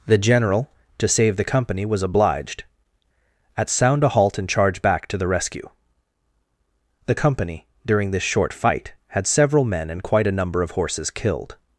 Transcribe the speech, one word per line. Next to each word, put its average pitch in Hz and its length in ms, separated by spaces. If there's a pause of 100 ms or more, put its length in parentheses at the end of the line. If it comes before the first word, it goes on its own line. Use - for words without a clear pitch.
The 107 120
General, 110 540 (260)
to 110 100
save 110 300
the 104 60
company, 104 420
was 104 180
obliged 92 600 (920)
at 110 120
sound 139 340
a 139 60
halt 101 280
and 95 120
charge 98 320
back 92 260
to 101 100
the 90 100
rescue. - 420 (1400)
The 123 100
company, 90 520 (180)
during 104 260
this 95 120
short - 320
fight, - 400 (140)
had 98 180
several 147 380
men 82 260
and 87 120
quite 107 260
a 98 40
number 90 300
of 82 100
horses 80 380
killed. 73 460 (220)